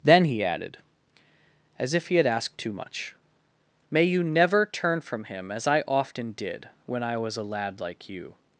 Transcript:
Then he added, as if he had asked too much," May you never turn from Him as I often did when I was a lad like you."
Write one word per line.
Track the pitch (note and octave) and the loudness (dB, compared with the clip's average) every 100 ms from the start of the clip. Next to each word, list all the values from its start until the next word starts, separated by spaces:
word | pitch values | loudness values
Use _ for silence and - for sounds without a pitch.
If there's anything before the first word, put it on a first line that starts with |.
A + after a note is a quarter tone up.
Then | D3+ F3 | 8 8
he | E3 A2 | 8 2
added, | F#2+ D#2 - - _ _ _ _ _ _ _ _ _ - | 0 -2 -6 -14 _ _ _ _ _ _ _ _ _ -6
as | B2+ | -2
if | E3 - | -2 2
he | F3 | 2
had | C3+ | 4
asked | A#2 - - | 0 -4 -8
too | A#2 | -8
much," | F#2+ - - - - _ _ _ _ _ _ _ | -8 -10 -12 -12 -16 _ _ _ _ _ _ _
May | D#3 | 0
you | F3 F3+ | 2 2
never | E3+ D#3+ F3 G#3 G#3 | 2 4 4 4 0
turn | - F3 E3 | -2 -2 -2
from | - A2 | -4 -10
Him | G#2+ F#2+ F#2 | -8 -10 -8
as | G#2+ C#3+ | -4 2
I | D3+ - | 0 2
often | C3+ C3+ - A#2 | -2 -2 -6 -8
did | G2+ G2 - - _ - | -6 -8 -8 -14 _ -8
when | B2 | -6
I | A#2+ A#2 | -4 -4
was | A2+ A2 | -4 -6
a | |
lad | G#2 G#2 G2+ G2 | -6 -6 -6 -6
like | F2 F2 - | -10 -10 -12
you." | F#2+ D2+ - _ | -12 -12 -18 _